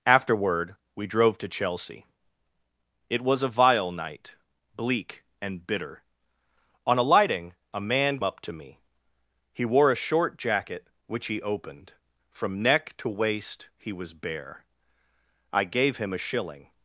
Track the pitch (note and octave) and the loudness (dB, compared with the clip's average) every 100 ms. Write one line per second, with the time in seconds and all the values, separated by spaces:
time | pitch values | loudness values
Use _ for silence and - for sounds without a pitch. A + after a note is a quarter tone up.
0 | - C3 - A2 G2 E2+ F2 F#2+ _ - | 6 4 6 0 2 0 -4 -10 _ -10
1 | G2+ A2 A2+ G#2 G2+ - G2 F2 - A1+ | -4 4 4 4 -8 -4 -4 -4 -10 -16
2 | _ _ _ _ _ _ _ _ _ _ | _ _ _ _ _ _ _ _ _ _
3 | _ A#2 B2+ C3+ C3+ A2 B2+ A#2 F#2 F2 | _ -2 0 2 0 6 6 6 0 -4
4 | D#2+ D2 - - _ _ _ - A#2 B2 | -8 -10 -20 -20 _ _ _ -6 -2 -2
5 | E2+ - _ _ G2+ F#2 E2+ G#2 D2+ C#2 | -4 -18 _ _ -8 -8 -6 -6 -6 -14
6 | _ _ _ _ _ _ _ _ - B2 | _ _ _ _ _ _ _ _ 0 2
7 | B2+ F#3 G3+ F#2+ E2+ - _ G2+ G2+ B2+ | 6 6 4 -2 -6 -18 _ -8 -2 0
8 | C#3 C3+ G2 - - D#2+ C2+ - _ _ | 0 0 -4 -4 -12 -12 -14 -20 _ _
9 | _ _ _ _ _ - A#2 B2+ C#3+ B2 | _ _ _ _ _ -6 2 4 4 2
10 | - D#3+ E3+ - A#2 G#2 - F2+ _ _ | 0 0 0 -4 -2 -2 -2 -12 _ _
11 | - A#2 - G#2+ G#2 G#2 - C#2+ - _ | -8 -8 -6 -6 -4 -6 -6 -16 -20 _
12 | _ _ _ - G#2 F#2+ A#2 D3+ - - | _ _ _ -6 -6 0 2 2 0 -8
13 | A#2+ G2+ A2 G#2+ - - - _ A2+ F2+ | -6 0 0 0 -8 -14 -18 _ -10 -8
14 | E2+ E2 F2 D#2+ C#2 D2+ _ _ _ _ | -10 -10 -8 -8 -10 -18 _ _ _ _
15 | _ _ _ _ _ G2+ F#2+ A#2+ C#3 B2 | _ _ _ _ _ -2 0 2 0 0
16 | G2+ F#2 - B2 F2 C#2+ D2 _ | -4 -4 -4 -4 -6 -12 -20 _